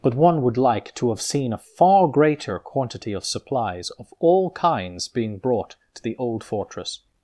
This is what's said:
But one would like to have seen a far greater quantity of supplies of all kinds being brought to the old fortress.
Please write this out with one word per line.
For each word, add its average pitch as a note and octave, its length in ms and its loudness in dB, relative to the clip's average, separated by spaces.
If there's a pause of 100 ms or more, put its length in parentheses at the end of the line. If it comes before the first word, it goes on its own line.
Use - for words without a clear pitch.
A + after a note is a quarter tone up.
But B2 120 2
one D#3+ 260 4
would B2 160 2
like B2 380 0
to B2 140 0
have G#2+ 120 -4
seen C3 320 -2
a G2+ 80 -6
far F#3 460 4
greater C#3+ 500 2
quantity A#2 560 -6
of F#2+ 100 -6
supplies G#2 680 -6
of - 260 -18
all F3+ 320 4
kinds F#2 580 -2
being A2 300 -4
brought A#2 380 -2 (180)
to - 80 -20
the A2+ 160 -6
old A#2 240 -4
fortress. - 580 -8 (240)